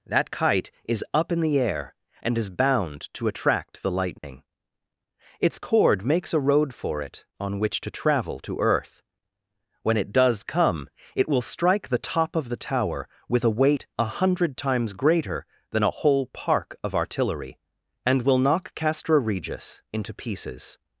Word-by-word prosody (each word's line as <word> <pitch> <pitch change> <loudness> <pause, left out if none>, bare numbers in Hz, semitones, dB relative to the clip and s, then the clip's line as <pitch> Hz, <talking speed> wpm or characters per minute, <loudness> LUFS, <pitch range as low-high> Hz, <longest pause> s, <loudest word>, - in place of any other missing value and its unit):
That - - +1
kite - - +1
is 115 -2 +1
up 160 +3 +1
in 170 -1 +1
the 155 -3 +2
air 120 -7 -2 0.3
and 120 0 -1
is 110 -3 +1
bound 100 - 0
to - - -2
attract - - -1
the 95 - 0
lightning. 90 -7 -5 1.0
Its - - +3
cord 95 - +3
makes 165 +7 +2
a 160 - +4
road 140 0 +3
for 75 -10 -4
it 70 - -10
on 100 0 -4
which 105 0 0
to - - -5
travel - - 0
to - - -7
earth. - - 0 0.8
When 115 0 +2
it 100 -1 -2
does 125 -3 +4
come, 90 - 0 0.3
it 130 - +2
will 140 -5 +2
strike 180 - +3
the 125 - +1
top 160 +6 -1
of 155 -7 -1
the 120 - -3
tower - - -2 0.2
with 125 0 +1
a 115 - +5
weight 135 +5 +2
a 115 - +2
hundred 175 +4 0
times 125 -6 0
greater 155 - +1 0.3
than - - 0
a - - +4
whole 135 -3 +2
park - - -2
of - - -4
artillery, 65 - -2 0.5
and 130 +1 +3
will 130 +1 +4
knock 140 +8 +1
Castra 155 0 +3
Regis 110 - -2
into 110 -1 -4
pieces. 65 - -4
130 Hz, 170 wpm, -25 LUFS, 105-150 Hz, 1.0 s, a